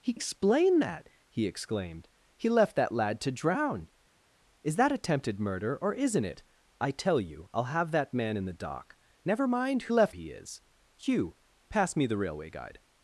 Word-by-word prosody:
"He 250 - 0
explain 280 - +4
that!" 295 - -2 0.2
he - - -1
exclaimed. 90 -6 -6 0.3
"He 230 - 0
left 225 -3 +5
that - - +2
lad 110 -1 -1
to 135 - -1
drown! 165 - 0 0.8
Is 155 +1 -2
that 280 +3 +6
attempted 135 - -1
murder, 105 +6 -2
or 205 +3 0
isn't 255 -6 +1
it? - - -9 0.4
I - - 0
tell - - +2
you, 80 0 -11
I'll 125 +7 -2
have 170 -1 +1
that 145 -6 0
man 110 -3 -1
in 95 - -3
the 95 - -6
dock - - -10 0.3
never 225 +9 +2
mind 250 -1 0
left 225 -3 +5
he - - -13
is! - - -13 0.3
Hugh, 265 -3 -1 0.3
pass 195 -6 +1
me 140 -4 +4
the 110 -3 -1
railway 80 -6 -5
guide." - - -13
155 Hz, 180 wpm, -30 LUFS, -, 0.8 s, that